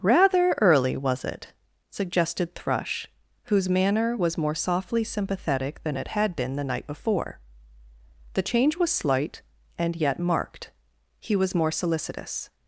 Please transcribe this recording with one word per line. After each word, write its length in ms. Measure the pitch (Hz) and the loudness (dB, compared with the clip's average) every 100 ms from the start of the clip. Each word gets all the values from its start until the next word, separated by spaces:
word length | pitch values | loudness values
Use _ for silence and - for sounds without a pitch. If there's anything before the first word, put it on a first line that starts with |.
"Rather 540 | 185 285 381 359 359 - | 4 6 6 4 2 4
early, 360 | 196 147 127 135 | 6 6 4 0
was 260 | 135 127 | -2 -2
it?" 300 | - - - _ _ _ _ | -4 -8 -16 _ _ _ _
suggested 640 | - 185 185 165 - 170 | -6 0 0 0 -2 -6
Thrush, 520 | - - 127 - - - _ _ _ | -4 -4 -4 -4 -8 -10 _ _ _
whose 240 | - 202 185 | 0 0 2
manner 480 | 185 190 208 226 | 2 2 2 0
was 220 | 240 170 165 | 0 0 0
more 180 | 151 | -2
softly 480 | 156 - 180 - 233 | -2 -2 -2 0 -2
sympathetic 800 | 220 - 196 196 - 135 135 - | -2 -4 -4 -2 -2 -2 -2 -4
than 140 | 151 131 | -4 -4
it 120 | 131 | -4
had 260 | 208 208 | -2 -2
been 200 | 165 127 | -2 -4
the 80 | 139 | -2
night 240 | 139 127 - | -2 -4 -6
before. 520 | 147 - 190 - - - - - - - - - - - | -6 -2 -2 -2 -10 -20 -20 -20 -20 -20 -20 -20 -20 -6
The 80 | - | -4
change 340 | 185 233 277 311 | 0 2 2 2
was 140 | 339 | -2
slight, 520 | - 147 135 147 - _ _ _ - | 0 0 0 0 -8 _ _ _ -4
and 200 | 170 165 | -2 0
yet 220 | 143 - | 0 0
marked. 520 | 175 156 - - - _ _ _ _ _ | 0 0 -2 -10 -18 _ _ _ _ _
He 160 | - | -2
was 200 | 196 185 | 0 2
more 160 | 175 160 | 2 0
solicitous. 760 | - 170 160 - - - - - _ | 0 -2 -2 -4 -10 -8 -10 -12 _